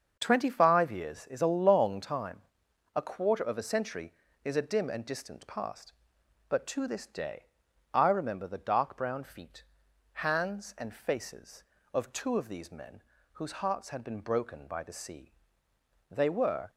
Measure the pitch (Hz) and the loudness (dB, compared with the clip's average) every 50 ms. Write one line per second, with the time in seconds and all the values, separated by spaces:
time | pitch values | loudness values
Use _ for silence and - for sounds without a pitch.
0 | _ _ _ _ - - 240 247 262 262 - - 165 165 170 175 170 143 107 92 | _ _ _ _ 4 4 4 4 4 0 4 6 8 8 8 6 4 2 0 -6
1 | 82 76 78 - - - 131 120 170 165 170 175 185 196 202 175 117 101 98 98 | -6 -6 -8 -10 -14 -14 -2 0 2 2 2 6 8 8 8 8 6 2 0 -4
2 | - - 147 135 107 92 85 - _ _ _ _ _ _ _ _ _ _ _ - | -6 -4 -4 -4 -4 -6 -10 -12 _ _ _ _ _ _ _ _ _ _ _ -4
3 | - - - - 180 202 220 220 - - 113 113 107 - - 220 214 - - 90 | -4 -4 -6 0 2 2 2 2 0 -2 -2 -2 -2 0 -2 -2 -2 -2 -6 -8
4 | 82 82 _ _ _ _ _ _ _ 143 139 147 143 151 208 214 185 135 - 113 | -8 -8 _ _ _ _ _ _ _ 0 0 0 0 2 0 0 0 0 -4 -6
5 | 113 - 135 - - - 78 57 - - - 214 - - - - - - _ _ | -6 -6 -8 -8 -8 -14 -16 -16 -16 -10 -8 -6 -6 -6 -8 -12 -18 -20 _ _
6 | _ _ _ _ _ _ _ _ _ _ 139 127 - - - 277 269 - 117 101 | _ _ _ _ _ _ _ _ _ _ 0 0 0 -2 -4 -4 -4 -2 -4 -8
7 | - _ _ 95 80 73 57 - _ _ _ _ _ _ _ _ _ _ - 127 | -8 _ _ -6 -6 -6 -6 -10 _ _ _ _ _ _ _ _ _ _ 2 4
8 | 143 180 196 196 156 117 101 92 98 92 98 95 - - 104 117 139 - - - | 6 6 4 2 0 -2 -4 -4 -6 -8 -8 -6 0 2 4 4 4 0 -2 -4
9 | 131 123 127 139 131 - - - 87 - - - - _ _ _ _ _ _ _ | -4 -4 -4 -6 -8 -12 -14 -16 -16 -16 -18 -20 -20 _ _ _ _ _ _ _
10 | _ _ _ - - 156 156 165 175 190 202 202 202 - - - 123 110 107 - | _ _ _ -4 0 2 2 2 0 -2 -4 -8 -10 -14 -10 -10 -10 -10 -10 -4
11 | - - 143 117 - - - - - - - - _ _ _ _ _ _ - 131 | -2 0 0 0 -2 -10 -14 -16 -18 -20 -20 -20 _ _ _ _ _ _ -2 -2
12 | 117 - - - - 262 247 214 131 113 98 87 80 - 85 78 65 - - 98 | -2 -2 -10 -4 -2 0 0 0 -2 -2 -8 -10 -10 -12 -14 -14 -14 -14 -16 -20
13 | _ _ _ _ _ _ _ - 156 156 - - 202 190 196 - - - 147 127 | _ _ _ _ _ _ _ -8 -8 -8 -6 -4 -2 -2 -2 -2 -4 -8 -8 -8
14 | 117 123 113 104 101 113 113 120 120 - - 73 71 71 82 82 85 - 87 - | -6 -6 -6 -6 0 2 2 2 2 0 -10 -14 -10 -6 -6 -6 -6 -8 -12 -12
15 | - - 85 71 67 _ _ _ _ _ _ _ _ _ _ _ _ _ _ _ | -12 -12 -12 -14 -16 _ _ _ _ _ _ _ _ _ _ _ _ _ _ _
16 | _ _ - - 143 151 170 226 254 156 85 67 65 - _ | _ _ 0 2 2 2 4 2 2 2 0 -2 -6 -8 _